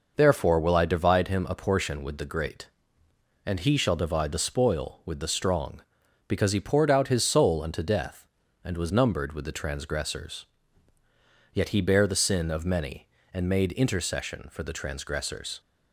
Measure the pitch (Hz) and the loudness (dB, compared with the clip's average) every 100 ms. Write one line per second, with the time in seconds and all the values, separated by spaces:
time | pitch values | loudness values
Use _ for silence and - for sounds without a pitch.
0 | _ - 147 - 87 82 82 87 85 87 | _ 4 4 6 4 4 4 4 4 4
1 | 87 90 90 95 87 95 - 95 - 73 | 4 4 2 -2 -2 -4 0 0 0 -6
2 | 69 73 71 80 69 - - _ _ _ | -8 -8 -6 -4 -6 -8 -20 _ _ _
3 | _ _ _ _ - 95 135 143 - 82 | _ _ _ _ -6 -2 0 0 0 0
4 | 82 80 76 82 - - 123 80 64 - | 0 0 -2 -2 -4 2 2 2 -4 -10
5 | - 73 80 - 95 87 69 - _ _ | -10 -8 -6 -2 0 -2 -4 -12 _ _
6 | _ _ _ 101 101 98 - 143 151 139 | _ _ _ -2 0 0 0 0 4 2
7 | 131 123 - 151 120 80 80 - 82 101 | 2 0 2 4 4 2 -2 -6 -2 -2
8 | 64 - _ _ _ _ 85 85 85 101 | -2 -12 _ _ _ _ -8 -4 0 2
9 | 131 78 71 73 73 - 78 71 73 76 | 2 0 -4 -6 -8 -6 -6 -6 -4 -4
10 | 76 - - - - _ _ _ _ _ | -4 -8 -10 -16 -18 _ _ _ _ _
11 | _ _ _ _ _ - 90 104 90 98 | _ _ _ _ _ -2 0 2 4 6
12 | 101 95 - 95 82 80 85 90 71 - | 4 2 0 0 0 -2 0 -2 -2 -10
13 | _ _ _ 92 90 95 95 - 127 95 | _ _ _ -4 0 2 0 0 0 0
14 | - 67 - - - - 80 - 69 69 | -2 -4 -6 -12 -12 -10 -8 -8 -8 -8
15 | - 71 - - - - _ _ _ | -6 -6 -6 -10 -12 -14 _ _ _